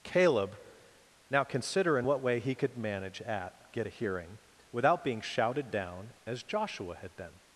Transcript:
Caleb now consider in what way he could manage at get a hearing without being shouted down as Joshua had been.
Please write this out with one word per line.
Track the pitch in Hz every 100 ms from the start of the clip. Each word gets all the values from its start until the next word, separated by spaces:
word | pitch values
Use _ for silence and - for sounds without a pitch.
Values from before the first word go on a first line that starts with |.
Caleb | - 180 180 120 98 101 - - - - - - -
now | 139
consider | 135 131 - 196 175 135
in |
what | 127 139
way | 127 120
he | 131
could | 127 139 123
manage | 107 98 95 -
at | - 104 90 - -
get | 117
a | 104
hearing | - 110 92 85 - - - -
without | 120 135 175
being | 139 110
shouted | - - 113 135 127
down | 104 90 90 110 -
as | - 123
Joshua | - 214 214 - 90
had | 85 95 -
been. | 87 85 -